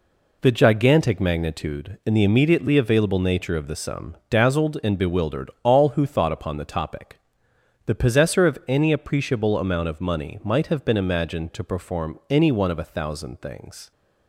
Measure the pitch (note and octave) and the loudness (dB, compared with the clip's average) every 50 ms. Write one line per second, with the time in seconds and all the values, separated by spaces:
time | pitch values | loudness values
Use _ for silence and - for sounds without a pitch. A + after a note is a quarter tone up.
0 | _ _ _ _ _ _ _ _ - C3+ A#2 - C3+ A#2 A2 G#2+ B2 B2+ D3 D#3+ | _ _ _ _ _ _ _ _ 2 2 4 6 4 4 4 4 4 4 4 4
1 | D#3 C3+ G2 - G2+ F2 E2+ E2 E2 D#2+ D#2+ - - D#2+ D2 C#2+ D2+ F#2+ G#2 - | 4 2 -2 0 0 0 0 0 -2 -4 -4 -6 -8 -8 -8 -8 -10 -12 -16 -8
2 | _ A2+ A2 A2 G#2 G2 G#2+ B2+ C#3+ D#3 E3+ - - D3 D3 C#3+ A#2+ G#2 A2+ A2 | _ 0 2 4 4 4 4 4 4 4 2 0 2 2 2 2 2 4 2 2
3 | G#2+ F#2+ G2 F#2 F#2 F#2 F#2 F2+ - - F2 D#2+ D2 C#2+ D2+ - - - - G1+ | 2 2 0 0 0 0 0 -2 -2 -4 -4 -4 -4 -6 -10 -8 -8 -10 -10 -10
4 | - - E2+ _ _ _ - A2 A#2 C3 C3+ D3+ D#3 D#3 D3+ - - G#2+ G2+ F2+ | -12 -14 -16 _ _ _ 2 4 4 4 2 0 -2 -2 -4 -4 -2 -2 0 0
5 | F#2+ F2+ F2 F2+ E2 D2+ C#2+ C2+ C2+ - _ _ _ A#2+ B2+ C#3 D3 C#3+ - D#3 | 0 0 0 0 -2 -2 -4 -8 -10 -12 _ _ _ 4 4 6 4 4 2 0
6 | C#3+ C#3 - A2+ E2+ D#2+ D#2+ - - D#2+ D2 D2 D2 - - F2+ D#2 - - - | -2 0 0 0 0 0 -2 -4 -6 -8 -8 -8 -8 -6 -6 -6 -6 -6 -10 -16
7 | - _ - _ _ _ _ _ _ _ _ _ _ _ _ _ _ - A2+ - | -16 _ -20 _ _ _ _ _ _ _ _ _ _ _ _ _ _ -4 -2 0
8 | - B2 A2+ C#3+ D#3 E3 - F#3+ F3+ D#3+ D3 - _ - B2+ C#3+ D#3 D#3+ D3+ - | 0 2 4 4 2 4 4 2 2 2 2 -2 _ -2 0 0 2 2 0 -2
9 | - - D3+ C#3+ C3+ - C3+ G#2+ G#2+ G#2+ G#2+ D#2 F2+ F#2+ F2+ E2+ E2+ E2 D#2+ - | -2 -4 -4 -4 -2 -2 -4 -2 0 0 0 0 0 0 -2 -2 -2 -4 -4 -4
10 | F#2 F2 E2+ D#2 C#2+ D#2 - G2+ - G2+ A2 C#3+ D#3+ - E3+ C#3 _ B2 A2+ G#2 | -4 -4 -2 -4 -4 -8 -12 -10 -6 -2 -2 -2 0 -2 -4 -4 _ 0 0 0
11 | F#2+ F#2 F2+ E2+ E2+ D#2 - E2 E2 E2 - - F#2 - F#2+ F2+ - - F2+ E2+ | 0 0 0 -2 -2 -4 -4 -8 -8 -8 -8 -12 -8 -6 -8 -8 -6 -6 -6 -6
12 | D#2+ D#2+ D2+ - _ _ C#3 D3+ E3 D#3+ B2+ G2+ G2 F2+ E2+ D#2 D#2 - _ F2+ | -6 -6 -8 -14 _ _ 2 2 2 2 2 2 0 0 -2 -4 -6 -8 _ -6
13 | D2+ D#2 D2+ D2 D2+ B1+ B1 - - C#2+ A#1 G1+ - - - - - _ _ _ | -6 -6 -8 -8 -10 -14 -14 -12 -14 -14 -14 -14 -18 -18 -20 -20 -20 _ _ _
14 | _ _ _ _ _ | _ _ _ _ _